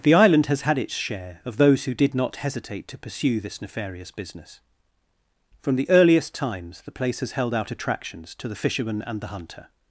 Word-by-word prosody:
The 150 0 +7
island 170 -7 +7
has 140 -1 0
had 150 -1 +1
its 120 - -6
share 90 -5 -6
of 120 -3 -9
those 140 -2 +6
who 130 - -3
did 140 +1 +1
not 130 -1 -2
hesitate 140 -1 -7
to - - -13
pursue 125 -6 -2
this 105 -1 -10
nefarious 95 -4 -9
business. - - -13 1.0
From 135 - 0
the 135 +4 -2
earliest 165 -4 +7
times 95 - -7
the - - -15
place 125 -2 -4
has 130 -5 -6
held 125 -3 -2
out 110 -3 -2
attractions 80 +1 -7
to - - -9
the 105 - -8
fisherman 110 0 -3
and 110 -3 -7
the - - -8
hunter. 85 -5 -13
125 Hz, 200 wpm, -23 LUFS, 105-140 Hz, 1.0 s, The